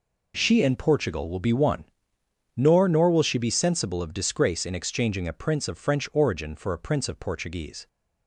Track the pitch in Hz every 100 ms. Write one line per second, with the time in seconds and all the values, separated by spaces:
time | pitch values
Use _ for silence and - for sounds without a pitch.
0 | _ _ _ - - 233 139 127 - 143
1 | - 80 82 92 113 117 147 - - _
2 | _ _ _ _ _ - 143 175 190 156
3 | 175 165 147 127 117 - 175 175 101 87
4 | 85 95 - - 127 85 90 90 - -
5 | 117 101 85 - - 151 - 85 - 143
6 | - 151 143 87 78 76 104 85 - 147
7 | - - - 82 87 87 76 - - _
8 | _ _